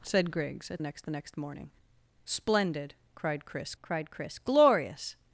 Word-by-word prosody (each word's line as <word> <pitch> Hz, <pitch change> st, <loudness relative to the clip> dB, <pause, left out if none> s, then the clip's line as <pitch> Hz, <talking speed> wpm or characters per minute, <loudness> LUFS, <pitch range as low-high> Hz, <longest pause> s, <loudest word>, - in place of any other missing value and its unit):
said 185 Hz, -4 st, +3 dB
Griggs, 155 Hz, -4 st, -5 dB
at 165 Hz, -, -6 dB
next 145 Hz, 0 st, -8 dB
the 155 Hz, -, -7 dB
next 145 Hz, +1 st, -8 dB
morning. 145 Hz, -1 st, -9 dB, 0.5 s
"Splendid!" 170 Hz, -10 st, +1 dB, 0.2 s
cried 150 Hz, -3 st, -3 dB
Chris 140 Hz, -, -7 dB
cried 160 Hz, -3 st, -4 dB
Chris. -, -, -9 dB
"Glorious!" 285 Hz, +2 st, +5 dB
155 Hz, 145 wpm, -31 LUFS, 145-185 Hz, 0.5 s, Glorious